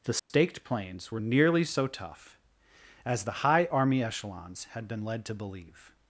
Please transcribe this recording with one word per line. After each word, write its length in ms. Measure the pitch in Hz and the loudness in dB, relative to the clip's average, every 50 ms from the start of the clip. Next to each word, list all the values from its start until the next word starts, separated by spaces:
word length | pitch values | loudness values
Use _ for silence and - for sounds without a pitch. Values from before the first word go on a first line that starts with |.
| _ | _
The 100 | - 113 | -2 -4
Staked 500 | - _ _ - 139 170 - - - _ | -4 _ _ 4 4 4 4 0 -14 _
Plains 500 | - 127 110 95 92 92 92 - - | -4 -4 -4 -4 -8 -10 -12 -10 -8
were 100 | 113 | -6
nearly 460 | 110 107 113 120 135 156 170 170 170 170 | -4 -2 2 4 6 6 6 6 4 2
so 240 | - - 139 135 | 2 0 0 0
tough 500 | 127 - - 98 82 76 - - - - _ _ _ _ _ _ _ _ - - - - _ _ | -2 -4 -8 -10 -12 -12 -16 -20 -20 -20 _ _ _ _ _ _ _ _ -20 -20 -20 -20 _ _
as 180 | 123 123 110 - | -4 -4 -2 -2
the 80 | 110 | -6
high 360 | 98 - - 143 156 170 175 - | -4 2 4 4 6 6 4 4
army 320 | 151 135 135 135 131 131 120 | 2 4 4 4 4 2 0
echelons 640 | 113 - - - 104 92 85 85 90 90 - - - | -2 -4 -6 -8 -8 -10 -10 -12 -14 -14 -14 -14 -10
had 160 | - 117 110 | -10 -10 -8
been 180 | 104 117 107 107 | -6 -6 -6 -4
led 180 | 110 113 117 107 | -4 -4 -6 -6
to 80 | - 110 | -8 -8
believe. 600 | 101 107 98 95 92 85 80 80 - - - _ _ _ | -6 -6 -8 -8 -10 -14 -16 -20 -20 -20 -20 _ _ _